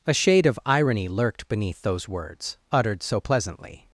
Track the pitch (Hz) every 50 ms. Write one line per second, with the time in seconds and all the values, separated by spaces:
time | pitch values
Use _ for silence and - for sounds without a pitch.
0 | _ - 143 - - 196 185 190 165 151 110 - _ 135 135 147 151 131 117 104
1 | 92 90 92 104 120 113 - - - _ 117 107 104 92 82 - - 104 92 90
2 | - - 92 87 80 - 85 _ - - - _ _ _ - 135 117 110 104 90
3 | - - - 101 - - 139 123 95 - 82 - - - - - _ _ _ _